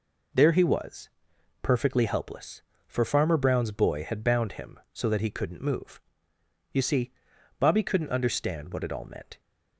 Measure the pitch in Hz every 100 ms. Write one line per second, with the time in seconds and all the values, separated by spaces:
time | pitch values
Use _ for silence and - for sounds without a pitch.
0 | _ _ _ 135 156 165 170 98 - -
1 | - _ _ _ _ _ - 123 139 127
2 | 113 95 - 69 - - _ _ _ -
3 | 117 143 156 160 131 127 113 101 101 76
4 | 78 107 113 120 110 - 60 50 _ -
5 | 113 104 107 - 90 87 143 131 - -
6 | _ _ _ _ _ _ _ 135 - 135
7 | 120 _ _ _ _ _ 143 196 - 180
8 | 156 127 123 - 101 80 78 87 80 65
9 | 55 - - - _ _ _